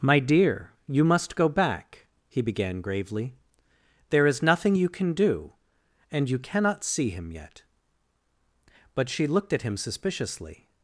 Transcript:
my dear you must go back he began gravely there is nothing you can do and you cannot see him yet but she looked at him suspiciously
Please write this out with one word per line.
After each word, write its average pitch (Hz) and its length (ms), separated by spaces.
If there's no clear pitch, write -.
my 139 160
dear 143 520
you 143 160
must 170 320
go 170 120
back 147 600
he - 140
began 95 400
gravely 101 540
there 147 160
is 143 160
nothing 170 320
you 185 160
can 175 240
do 131 400
and 143 200
you 127 80
cannot 208 460
see 131 260
him 85 220
yet 78 320
but 127 160
she 156 180
looked 190 240
at 143 100
him 104 140
suspiciously - 920